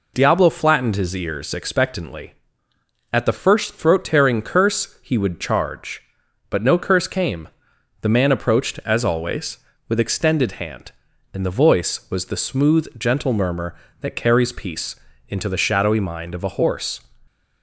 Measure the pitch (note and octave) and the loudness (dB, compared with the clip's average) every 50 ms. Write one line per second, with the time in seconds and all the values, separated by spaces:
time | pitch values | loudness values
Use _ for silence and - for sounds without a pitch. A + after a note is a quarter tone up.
0 | _ _ _ B2 C3 C#3 E3 F3+ F#3 E3 - - - D#3 D#3 C3+ B2+ A#2 G2 G2+ | _ _ _ 2 4 4 6 6 4 4 4 2 2 2 2 4 2 0 0 0
1 | F#2+ F2 F#2 F#2 E2+ D#2+ D#2 C#2+ D2 - - F2+ - - - B2+ C3 C3 - G2+ | -2 -2 -4 -6 -6 -6 -6 -8 -8 -8 -8 -8 -8 -4 -2 -2 -2 -2 -2 -10
2 | E2 C2+ C#2 D2+ C#2+ - _ _ _ _ _ _ _ _ _ _ _ _ _ _ | -10 -10 -10 -12 -14 -16 _ _ _ _ _ _ _ _ _ _ _ _ _ _
3 | _ _ - A#2+ - A#2+ G#2+ - - F#3 G3+ G#3+ - - - - - D#3+ F3+ F#3 | _ _ -2 0 0 0 -2 2 4 4 4 4 2 -6 -10 0 4 4 4 4
4 | - - - D3 C#3 C3 A#2+ A2 G#2+ - - F3+ F#3+ G#3 - - - - _ _ | 2 0 2 4 4 4 2 0 -4 0 0 2 2 2 0 -4 -8 -8 _ _
5 | _ - B2+ A2 G2 F#2+ F2 - - - A2+ G2 D#2+ C#2+ D2 C#2+ - - - - | _ -2 0 0 0 -2 -2 -4 -4 -2 0 0 0 -2 -6 -12 -12 -14 -14 -14
6 | _ _ _ _ _ _ _ _ _ _ - G2+ G#2+ B2 D#3+ F3 F3 - F#3+ F3+ | _ _ _ _ _ _ _ _ _ _ -4 0 2 2 2 2 2 0 0 0
7 | F3+ - - F#3+ F#3 C#3+ F#2 E2 D#2 - _ _ _ _ _ _ _ _ _ _ | 0 -2 -4 -4 -2 -2 -4 -6 -10 -16 _ _ _ _ _ _ _ _ _ _
8 | - G#2+ A2+ B2 C3 C#3+ C3+ - - - A2 B2+ - - - - - A2+ A2 A#2 | -2 2 2 4 4 2 2 2 2 2 2 2 2 -2 -10 -8 -4 -2 -2 0
9 | A#2+ G2+ E2 D#2+ E2 F2 G#2 D#3+ - - - _ _ _ _ _ _ _ A2+ A2 | 0 0 -2 -2 -4 -4 -4 -6 -6 -10 -14 _ _ _ _ _ _ _ 0 0
10 | A#2 - - - - D#3 D#3+ D3+ C3+ G2+ - - F#2 D#2+ C2+ - - - _ _ | 0 -2 -2 0 0 0 2 2 0 -2 -2 -10 -10 -12 -12 -16 -18 -20 _ _
11 | _ _ _ _ _ _ - F#2+ F#2 F#2 F2+ A2 D3 D#3+ A#2+ F2+ F2 - - - | _ _ _ _ _ _ -6 -4 -4 -2 0 4 4 4 4 4 0 -4 -8 -8
12 | _ _ G2 F#2 - - - - - - - C3 C#3+ D3+ D#3+ E3 D#3 - - A2+ | _ _ -6 -6 -4 -6 -6 -6 -6 -4 0 2 4 4 4 2 0 -2 -12 -4
13 | - A#2+ B2+ C#3+ - C3+ A#2 G#2 F#2+ F2+ E2+ F2 F2 F2 - - - _ _ _ | -2 -2 -2 0 -2 -2 0 0 0 0 -2 -4 -6 -8 -10 -14 -20 _ _ _
14 | - F2+ - - - A#2 A#2 B2 B2 - - - - F#2+ D#2+ - - - - _ | -10 -8 -8 -2 2 4 4 4 2 0 -4 -8 -8 -8 -8 -6 -10 -12 -12 _
15 | - - _ _ _ _ G#2+ F#2+ - G2+ F#2+ F2+ - - G#2+ G2 G2+ G#2+ A2 A2 | -20 -20 _ _ _ _ -6 -4 -2 -2 -2 -2 -2 0 0 2 2 2 2 2
16 | G2+ F2 E2 E2 E2 F2 F2 F2 F#2+ F#2+ - - E3 D#3 E2 - - - - - | 0 -2 -4 -6 -8 -6 -6 -6 -6 -6 -2 0 0 0 0 -2 -6 -10 -10 -12
17 | _ _ _ _ - _ _ _ _ _ _ _ | _ _ _ _ -20 _ _ _ _ _ _ _